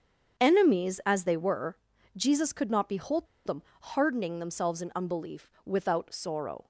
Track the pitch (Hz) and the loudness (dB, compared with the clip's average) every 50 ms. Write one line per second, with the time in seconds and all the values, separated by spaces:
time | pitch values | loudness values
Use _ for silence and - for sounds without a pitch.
0 | _ _ _ _ _ _ _ _ 247 277 349 415 403 320 202 175 180 185 185 - | _ _ _ _ _ _ _ _ 6 6 8 8 8 6 4 4 0 -2 -4 -2
1 | - 196 202 190 180 185 170 160 165 196 170 110 127 160 - _ _ _ _ _ | 0 0 0 2 2 0 0 0 0 -2 -2 -2 -4 -8 -10 _ _ _ _ _
2 | _ _ _ 190 - 262 294 285 320 285 - - 277 196 226 208 196 _ 196 185 | _ _ _ -2 2 2 2 2 2 0 0 -2 -2 0 0 0 0 _ -6 -8
3 | - - 285 339 - _ _ _ _ - 160 143 _ _ _ _ - - - 269 | -4 -2 -4 -4 -4 _ _ _ _ -6 -6 -6 _ _ _ _ -18 -6 0 0
4 | 285 311 254 240 196 165 170 170 170 170 - - 185 170 170 165 180 - - 185 | 0 2 0 -2 -4 -4 -4 -6 -6 -6 -4 -2 -2 -2 -2 -2 -8 -6 -4 -4
5 | 185 175 180 170 165 165 151 - - _ _ _ _ - 190 196 - 196 170 170 | -4 -2 -4 -6 -6 -8 -12 -14 -16 _ _ _ _ -4 -4 -2 0 0 0 0
6 | - - - - - 180 156 151 147 104 69 - - | -2 -6 -10 -8 -6 -4 -4 -4 -6 -6 -8 -10 -12